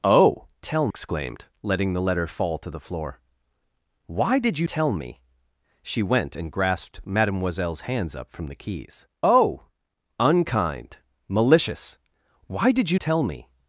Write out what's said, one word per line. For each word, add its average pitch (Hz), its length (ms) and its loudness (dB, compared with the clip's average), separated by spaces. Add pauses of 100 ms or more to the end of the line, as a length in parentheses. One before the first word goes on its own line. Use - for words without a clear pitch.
"Oh!" 117 440 6 (140)
tell 156 260 -2
exclaimed, 71 580 -6 (180)
letting 98 300 0
the 90 80 0
letter 90 260 0
fall 82 320 -4
to 87 120 -10
the 76 100 -10
floor. 78 400 -8 (880)
"Why 139 320 0
did 220 200 0
you 165 80 0
tell 156 260 0
me?" 65 280 -8 (640)
She - 200 -4
went 98 340 0
and 80 180 -6
grasped 92 540 -2
Mademoiselle's 92 760 -2
hands 107 320 -4
up 67 160 -12
from 85 160 -10
the 69 100 -10
keys. - 500 -10 (180)
"Oh! 196 400 2 (540)
unkind! 113 800 0 (300)
malicious! 120 720 2 (480)
Why 175 260 2
did 220 180 0
you 180 100 2
tell 160 240 0
me?" 73 280 -4 (200)